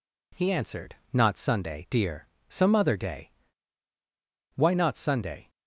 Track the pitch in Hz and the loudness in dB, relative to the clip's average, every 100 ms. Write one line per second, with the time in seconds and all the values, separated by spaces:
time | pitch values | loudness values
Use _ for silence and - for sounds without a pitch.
0 | _ _ _ - 180 175 107 92 - - | _ _ _ -4 -2 0 -4 -8 -12 -20
1 | _ 127 110 - - 110 85 76 - 123 | _ 4 4 2 -2 -2 -2 -8 -2 0
2 | 95 76 - _ _ - 190 214 160 101 | 0 -4 -14 _ _ 2 4 4 2 0
3 | 95 71 76 _ _ _ _ _ _ _ | -4 -8 -14 _ _ _ _ _ _ _
4 | _ _ _ _ _ - 156 180 165 - | _ _ _ _ _ 0 2 4 0 0
5 | - 131 87 73 - _ | -2 -2 -4 -10 -16 _